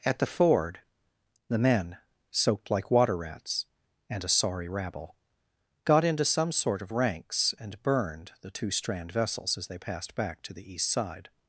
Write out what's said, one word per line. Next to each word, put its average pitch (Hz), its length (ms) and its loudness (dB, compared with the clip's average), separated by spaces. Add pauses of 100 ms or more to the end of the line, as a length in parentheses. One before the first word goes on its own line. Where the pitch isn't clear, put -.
At 131 160 0
the 131 60 2
ford 95 540 2 (680)
the 117 100 0
men, 107 400 2 (340)
soaked - 400 0
like 98 180 -2
water 120 280 4
rats, 80 480 -8 (440)
and 98 140 -4
a 87 60 -4
sorry 90 400 0
rabble, 90 460 -6 (680)
got 156 220 6
into 156 180 0
some 165 280 2
sort 104 300 0
of 98 120 -8
ranks 110 680 0
and 101 240 -12
burned 90 500 -2 (100)
the 98 100 -12
two 104 180 -4
strand 87 420 -4
vessels 110 460 0
as 92 100 -10
they 90 100 -10
passed - 360 -8
back 92 300 -4
to 90 100 -12
the 95 180 -14
east - 180 -4
side. 92 400 -4 (180)